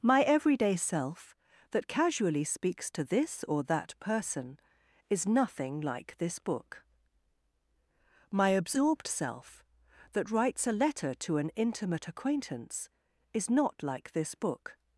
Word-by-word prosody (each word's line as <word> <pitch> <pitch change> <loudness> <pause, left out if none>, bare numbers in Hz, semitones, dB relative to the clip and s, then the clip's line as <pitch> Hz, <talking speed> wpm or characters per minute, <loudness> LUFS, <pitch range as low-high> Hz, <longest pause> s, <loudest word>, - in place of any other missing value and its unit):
My 260 +3 +8
everyday 285 - +5
self 160 -3 -2 0.3
that - - -1
casually 220 - +2
speaks 180 +3 -2
to 155 - -3
this 245 - 0
or 150 -1 +1
that 155 +2 -1
person 170 - -3 0.5
is 200 -2 +1
nothing 150 - +1
like 140 -5 -5
this 170 0 -3
book. - - -6 1.5
My 195 -1 +5
absorbed 270 - +2
self - - -5 0.5
that 215 - -1
writes 235 +3 +2
a - - +3
letter 220 - +1
to 155 +4 -2
an 150 +1 0
intimate 210 -7 -1
acquaintance 270 - -4 0.5
is 220 -3 -1
not 285 - +3
like 135 -3 -6
this 160 -2 -2
book. - - -5
195 Hz, 130 wpm, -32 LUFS, 155-255 Hz, 1.5 s, My